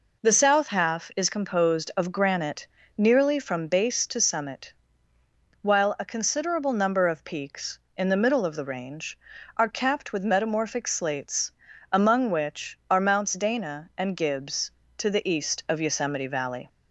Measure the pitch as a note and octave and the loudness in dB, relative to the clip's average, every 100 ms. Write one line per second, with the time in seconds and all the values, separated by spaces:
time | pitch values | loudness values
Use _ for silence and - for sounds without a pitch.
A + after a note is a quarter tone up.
0 | _ _ A3+ G3 C#4 D4 C#4+ G3+ E3 E3 | _ _ 4 6 6 6 4 0 0 0
1 | - - F#3 G#3 G3 F3 E3 D#3+ - - | -4 -4 -2 -2 0 4 4 4 0 -2
2 | F3 F#3 G3 F#3 D3+ - - _ _ - | -2 2 2 2 -2 -6 -14 _ _ 2
3 | G#3+ B3+ C#4 D4 - F3 D#3+ F3+ A#3 - | 4 6 4 0 -2 -4 0 2 2 -2
4 | - A#3 G3+ D#3+ C#3+ C3 - _ _ _ | -4 0 0 0 -6 -10 -18 _ _ _
5 | _ _ _ _ _ _ G3+ G3+ G3+ - | _ _ _ _ _ _ 2 4 4 0
6 | G3+ A3+ G#3+ D4 D#4+ E4+ C#4 A3+ G3 F#3+ | -6 -4 -2 -2 -2 -2 0 0 0 2
7 | F3+ D#3+ - D#3+ C#3 - - - _ - | 2 0 -8 -8 -8 -10 -12 -12 _ -4
8 | F#3+ F#3+ A#3+ C#4 F3+ D3+ C#3 B2+ B2+ D3+ | 0 2 2 2 0 -4 -6 -8 -10 -12
9 | - - - - - - A3+ - C4 D4 | -12 -16 -20 -20 -12 -2 -2 0 -2 -2
10 | - G3+ G3+ F#3+ A3+ G#3+ A3 B3 - - | -4 -4 0 2 2 -2 -2 -6 -6 -4
11 | E3+ C#3+ - - - _ - - - F#3+ | -2 -4 -6 -6 -6 _ -20 -20 -2 2
12 | G#3 B3 B3 E3 D3+ - - - _ F#3+ | 4 2 2 0 -2 -6 -14 -16 _ 2
13 | G3 G3+ G3+ F3+ G#3 A#3+ E3 D3 E3 - | 4 2 0 -2 -2 -2 -6 -8 -12 -6
14 | F#3+ F3+ D#3 C#3 C#3+ - - _ _ - | -4 0 -2 -2 -6 -6 -8 _ _ -6
15 | G#3+ G3+ - D#3+ C#3+ - - D#3+ D#3 - | -2 0 0 -2 -2 -6 -4 -2 -2 -2
16 | C#3+ C#3 C3+ C3+ B2+ B2 - _ _ | -2 -4 -4 -4 -4 -6 -12 _ _